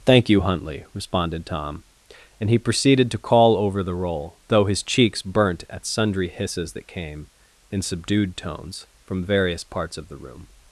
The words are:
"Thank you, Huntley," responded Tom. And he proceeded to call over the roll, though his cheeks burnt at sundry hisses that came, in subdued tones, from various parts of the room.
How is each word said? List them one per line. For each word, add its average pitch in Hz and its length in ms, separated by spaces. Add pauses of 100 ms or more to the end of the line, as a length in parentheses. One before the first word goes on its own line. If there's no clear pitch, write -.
"Thank 127 240
you, 101 120
Huntley," 85 520
responded 85 520
Tom. 76 380 (560)
And 104 100
he 117 80
proceeded 127 540
to 113 60
call 117 380
over 98 280
the 92 100
roll, 87 440 (100)
though 107 180
his 98 160
cheeks - 400
burnt 95 480
at - 160
sundry 95 420
hisses 90 460
that - 160
came, 76 400 (420)
in 98 120
subdued 95 560
tones, - 480 (200)
from 92 200
various 92 400
parts - 340
of 76 100
the 71 100
room. 67 300 (240)